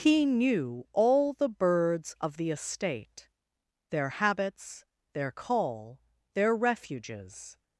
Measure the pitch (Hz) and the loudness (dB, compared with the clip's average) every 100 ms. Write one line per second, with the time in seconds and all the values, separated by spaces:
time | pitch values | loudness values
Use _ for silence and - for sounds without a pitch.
0 | 311 311 285 240 262 208 127 123 - - | 6 4 4 2 2 2 -2 -8 -4 2
1 | 226 277 285 277 277 214 180 175 170 170 | 4 4 2 0 -4 2 2 4 2 0
2 | - - 160 151 165 151 - - 190 120 | -6 -6 -6 -4 -4 -4 -8 -6 -4 -4
3 | - - - _ _ _ _ _ _ 156 | -10 -20 -20 _ _ _ _ _ _ -4
4 | 139 - 208 196 196 - - - _ _ | -4 0 0 2 -4 -6 -18 -18 _ _
5 | _ 151 139 - - 240 156 113 110 131 | _ -6 -6 -6 -2 0 0 -4 -14 -20
6 | _ _ _ 196 208 226 240 226 - 131 | _ _ _ 0 0 2 0 0 -6 -10
7 | 113 107 95 - - - _ | -8 -12 -12 -18 -20 -20 _